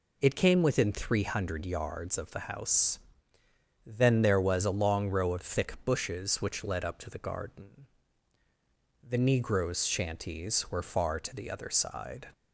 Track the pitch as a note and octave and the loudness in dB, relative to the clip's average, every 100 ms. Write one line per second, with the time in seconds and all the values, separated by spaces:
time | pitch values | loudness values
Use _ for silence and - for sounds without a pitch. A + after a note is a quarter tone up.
0 | _ _ C#3 - F#3 F3+ D#3+ - G#2 - | _ _ 2 6 6 6 6 4 2 0
1 | - A2 G2+ A2 F2 D#2+ E2 F2 D#2 D#2+ | 0 0 2 -2 -2 -4 -4 -4 -4 -6
2 | E2+ - D#2 F#2+ - - G#2+ - - - | -6 -6 -6 -8 -8 -8 -2 0 0 -4
3 | - _ _ _ _ _ _ _ - G#2+ | -12 _ _ _ _ _ _ _ -16 4
4 | B2 A2+ G#2+ G2 F#2+ F#2 G2+ G2 G#2 G2+ | 6 6 6 6 4 2 0 2 2 2
5 | G2+ F#2+ F2+ F2 - - - - - B2+ | 2 0 0 -2 -4 -4 -4 -6 -2 -2
6 | - F2+ G2 - G2+ - G2+ F2+ F2+ - | -2 -6 -4 -2 -2 -4 -4 -4 -4 -8
7 | - F#2+ - F2+ F#2 - G2 B2 C#3 _ | -14 -10 -8 -8 -8 -14 -20 -20 -20 _
8 | _ _ _ _ _ _ _ _ _ _ | _ _ _ _ _ _ _ _ _ _
9 | - B2 B2+ C3 A#2 G2 E2+ F2+ - - | -4 2 4 4 2 0 0 -2 -2 -2
10 | E2+ E2 - D#2+ F#2 - - F2+ - F#2+ | -4 -6 -8 -8 -4 -4 -2 -6 -2 0
11 | E2 D#2+ - - - - - - - - | 0 -2 -6 -10 -10 -10 -4 -2 -2 -8
12 | - B2+ - _ _ | -10 -12 -14 _ _